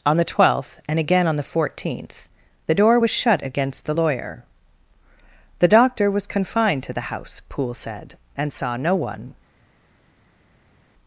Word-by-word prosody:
On 150 +2 +2
the 170 - +2
Twelfth, 135 - +1
and 155 +2 -2
again 180 +2 +2
on 160 - 0
the 145 -2 -5
fourteenth, 160 -2 -4 0.4
the 160 - +2
door 220 +7 +5
was 230 -1 +2
shut 215 - +2
against 135 0 -2
the 150 - -2
lawyer. 155 -5 -3 1.1
"The 175 - +5
doctor 220 -1 +4
was 200 0 -2
confined 200 - -1
to - - -6
the - - -6
house," - - -5
Poole 125 -3 -5
said, 120 - -2 0.2
"and 145 -1 0
saw 125 -2 +2
no 160 +9 -1
one." 185 - -6
165 Hz, 150 wpm, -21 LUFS, 140-200 Hz, 1.1 s, door